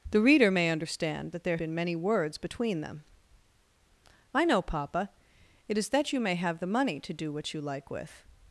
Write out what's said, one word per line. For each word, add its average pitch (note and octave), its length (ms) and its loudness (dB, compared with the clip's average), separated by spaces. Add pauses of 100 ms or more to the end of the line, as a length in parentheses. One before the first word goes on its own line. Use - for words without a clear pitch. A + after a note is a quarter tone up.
The G#3+ 120 4
reader B3+ 300 8
may F3 180 2
understand D#3 640 -4
that E3+ 120 -10
there E3+ 140 0
been E3 180 -4
many E3+ 200 -2
words E3+ 420 0
between F#3 440 -4
them. D3+ 240 -10 (1300)
"I D4+ 100 4
know, C4 160 4
papa. E3+ 500 -4 (580)
It G#3+ 100 0
is G#3 120 -2
that D4 220 2
you C4+ 80 0
may F#3+ 140 0
have E3+ 240 0
the F3+ 80 -4
money G3+ 340 0
to - 140 -10
do D#3 180 -6
what D3 220 -8
you D#3 60 -6
like C#3+ 300 -8
with. - 320 -10 (280)